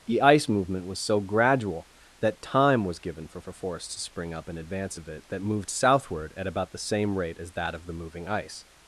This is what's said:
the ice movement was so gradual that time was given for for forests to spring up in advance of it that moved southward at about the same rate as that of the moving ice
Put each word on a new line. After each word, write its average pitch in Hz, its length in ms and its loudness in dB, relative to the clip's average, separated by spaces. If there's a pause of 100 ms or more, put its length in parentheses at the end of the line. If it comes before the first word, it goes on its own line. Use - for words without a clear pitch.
the 113 160 2
ice 147 280 8
movement 92 360 0
was 92 140 -8
so 107 200 2
gradual 104 680 2 (320)
that 110 220 0
time 135 420 4
was 87 160 -4
given 80 280 -10
for 87 140 -12
for 92 140 -14
forests 90 420 -8
to - 60 -10
spring 85 340 -8
up 80 140 -8
in 85 100 -8
advance 95 420 -6
of 80 120 -14
it 78 200 -14
that 95 120 -6
moved 104 300 -2
southward 95 680 2
at 92 100 -6
about 92 240 -2
the 110 80 -12
same 104 380 0
rate 85 220 -2
as 87 140 -12
that 85 220 -4
of 82 120 -12
the 87 60 -8
moving 85 340 -10
ice - 380 -6 (220)